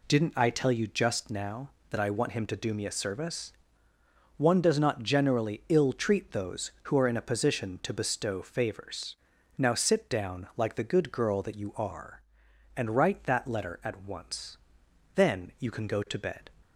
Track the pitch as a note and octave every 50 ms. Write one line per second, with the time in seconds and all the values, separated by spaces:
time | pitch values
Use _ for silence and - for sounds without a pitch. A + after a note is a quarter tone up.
0 | - - D3 C#3+ E3 D#3+ - - B2 A#2 - - - C3 B2 A2+ A2 G2 - -
1 | A#2 A#2 A2+ - - - A2 G2 G2+ G2+ G#2 A#2+ C#3 C#3+ _ _ _ _ - G#2
2 | G2+ G#2 G#2 G2+ A#2+ - - A#2+ G#2+ - G#2+ F#2+ - A2+ G#2+ G#2+ G2+ G2 - -
3 | - G2+ G2 A2+ D#3+ E3+ - - - - - _ _ _ _ _ _ _ _ _
4 | _ _ _ _ _ _ _ - C#3+ E3 F#3 F#3 E3 E3+ C#3+ D3 D3+ D3 - -
5 | A2+ G#2 C#3 C#3+ C#3 C#3 B2+ A#2+ A2 G#2+ G#2 - - - E3 D#3 D3 C3 - -
6 | - - G#3 G3 - - - G#2+ F#2 F2+ - - - - _ _ _ - D3 C#3
7 | C3 B2 A#2 A2+ - - B2 A2 - D3 - - A2+ G2 F#2 - - - A2 -
8 | - - - - - G#2+ F#2+ F2+ E2+ - - C3 B2 A2 G2+ - - - - -
9 | - - - _ _ _ _ _ _ _ _ - C3+ B2 A2+ - - - A3 A3
10 | - _ B2+ A2 G2+ F#2 F2+ F2+ F#2 - - - A2+ A2 - - A2 - - F#3
11 | E3+ - - - A#2 G#2+ G2+ G2 F#2 A2 G#2 G#2 G2+ G2+ - - A2 G2 E2+ -
12 | - - - - _ _ _ _ _ _ _ _ _ _ - - A#2+ A2 A2 B2+
13 | D3+ F#3+ G3+ - - - B2+ A#2+ - C3+ A#2 G#2+ F#2 F2 E2+ - - A2 G2+ G2
14 | F#2+ G2 F#2+ E2+ D#2+ - - - - - - _ _ _ _ _ _ _ _ _
15 | _ _ _ F#3+ G3 D#3+ G2+ F#2 F2+ - - _ C3 A#2 - - A2 G2+ G#2+ G#2
16 | G#2 - - G#2+ - F#2 - - - - - - _ _ _